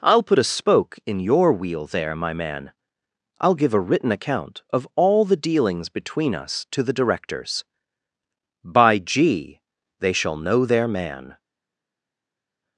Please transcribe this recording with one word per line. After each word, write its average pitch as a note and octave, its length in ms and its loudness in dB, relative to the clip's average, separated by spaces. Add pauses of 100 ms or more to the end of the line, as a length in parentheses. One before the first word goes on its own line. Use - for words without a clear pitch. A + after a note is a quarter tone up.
"I'll A3+ 200 4
put F#3 160 4
a A#2+ 40 4
spoke - 640 2
in G2+ 140 -4
your C#3+ 340 2
wheel E2+ 320 -4
there, D#2 300 -4
my E2 180 -4
man. D2 380 -8 (680)
I'll F#3 160 2
give C#3 180 2
a G2 120 2
written B2 260 0
account G2+ 520 -4 (100)
of C3 220 -4
all G3+ 300 2
the F#3+ 120 2
dealings A#2 520 0
between D3 440 -4
us - 380 -8
to C#3+ 100 -4
the B2 120 -2
Directors. G2+ 720 -4 (1000)
By A2 340 4
G, F2+ 600 -2 (400)
they F#2 140 0
shall D#2+ 240 -4
know G2+ 280 0
their A#2 240 0
man." C#2+ 480 -8 (1400)